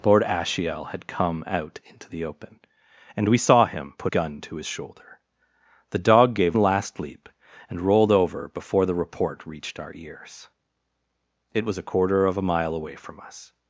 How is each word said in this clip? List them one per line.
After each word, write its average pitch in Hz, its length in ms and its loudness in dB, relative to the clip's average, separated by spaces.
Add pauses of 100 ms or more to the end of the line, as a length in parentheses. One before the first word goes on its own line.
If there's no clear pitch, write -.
Lord 104 200 6
Ashiel 82 640 -4
had - 160 -12
come 82 400 -4
out 82 400 -6
into - 240 -20
the 82 160 -8
open, - 340 -14 (560)
and 104 140 0
we 117 80 6
saw 120 280 6
him 71 320 -10
put - 140 -6
gun 78 360 -2
to - 140 -12
his 76 100 -10
shoulder. - 540 -14 (720)
The 101 80 -4
dog 113 360 6
gave 92 240 2
last 98 440 0
leap, 73 280 -12 (400)
and 87 120 -8
rolled 104 320 4
over 95 360 2
before 95 380 0
the 90 80 -2
report 82 520 -4
reached 78 340 -12
our 76 160 -12
ears. - 520 -18 (1040)
It 113 140 -2
was 98 120 -4
a 90 40 -8
quarter 95 440 2
of 95 120 0
a 95 80 -2
mile 82 280 0
away 78 220 -8
from 80 220 -18
us." - 340 -20 (180)